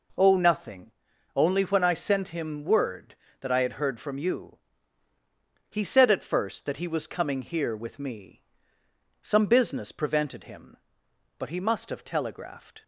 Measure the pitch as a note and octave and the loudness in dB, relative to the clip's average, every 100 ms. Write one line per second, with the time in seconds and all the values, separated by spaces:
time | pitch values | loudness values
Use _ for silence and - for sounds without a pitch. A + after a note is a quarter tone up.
0 | _ - G3 F#3+ F3 - - F#2+ F2+ _ | _ 4 4 6 4 2 -6 -14 -18 _
1 | _ _ _ C3 E3 F#3+ G3 F#3+ F3+ E3+ | _ _ _ 2 4 4 2 2 2 0
2 | - G3 F#3+ E3+ D#3+ D3 D3 G#3 A2 F#2 | 0 0 0 -6 -6 -6 0 2 2 -4
3 | - - _ _ B2+ B2+ B2+ B2 C#3+ A#2+ | -18 -20 _ _ -2 0 0 -2 -4 -4
4 | D3 C3+ E3+ C3+ F2 - _ _ _ _ | -8 -6 -4 -6 -10 -20 _ _ _ _
5 | _ _ _ _ _ _ _ G#3+ G3+ C4 | _ _ _ _ _ _ _ -4 2 6
6 | B3 G3 - C#3 G2 - - C#3 E3+ D#3 | 6 4 2 -2 -2 -6 -8 -6 -4 -4
7 | - - D3+ C3+ A#2+ E3+ C3 A2 A2+ - | -4 -2 -2 -2 -4 -4 -2 -4 -8 -8
8 | C#3+ A2 F#2+ F2 _ _ _ _ _ _ | -8 -8 -14 -20 _ _ _ _ _ _
9 | _ _ - G#3+ G3 B3 A3+ B2+ G#2+ - | _ _ 2 2 6 4 4 -2 -6 -4
10 | C#3+ D3+ D3+ A#2+ - F2+ - - _ _ | 0 0 -2 -8 -12 -18 -18 -20 _ _
11 | _ _ _ _ B2+ F3 G3 A3+ - B2 | _ _ _ _ -6 -4 -2 -2 -4 -8
12 | - D#3+ A#2+ - - F#2+ - - | -4 -4 -4 -8 -14 -16 -20 -20